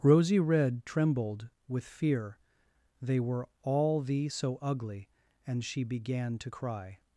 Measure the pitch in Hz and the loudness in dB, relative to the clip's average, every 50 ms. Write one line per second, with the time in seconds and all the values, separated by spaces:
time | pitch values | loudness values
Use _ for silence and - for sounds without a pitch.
0 | - 139 151 165 170 170 208 196 165 156 165 156 143 131 123 120 - - - 160 | 8 8 8 8 6 4 4 4 4 4 4 4 4 2 0 -2 -8 -4 0 2
1 | 156 160 143 127 113 107 107 104 110 117 _ _ _ - 127 123 - - - - | 2 2 2 0 -2 -4 -6 -8 -12 -16 _ _ _ -6 -6 -6 -6 -8 -8 -2
2 | 160 151 139 120 107 101 101 _ _ _ _ _ _ _ _ _ _ _ _ _ | 0 0 0 0 -2 -8 -12 _ _ _ _ _ _ _ _ _ _ _ _ _
3 | 127 123 131 127 120 120 123 123 123 _ _ _ _ 135 139 143 151 156 156 156 | -4 0 0 0 0 0 -2 -4 -6 _ _ _ _ 0 0 2 2 2 2 0
4 | 135 127 139 139 147 147 - - - 131 127 - 143 139 143 131 113 107 101 98 | 0 0 -2 0 -2 -2 -4 -4 -4 -4 -4 -4 -4 -4 -4 -2 -4 -8 -10 -10
5 | 101 _ _ _ _ _ _ _ _ - 123 120 117 - - 135 123 113 123 117 | -14 _ _ _ _ _ _ _ _ -4 -4 -4 -4 -4 -4 -4 -4 -4 -6 -6
6 | 110 123 127 123 123 120 117 110 - 120 - - - 123 113 104 92 95 95 _ | -4 -4 -4 -4 -2 -4 -4 -6 -8 -12 -10 -6 -6 -6 -6 -6 -10 -12 -16 _
7 | _ _ _ | _ _ _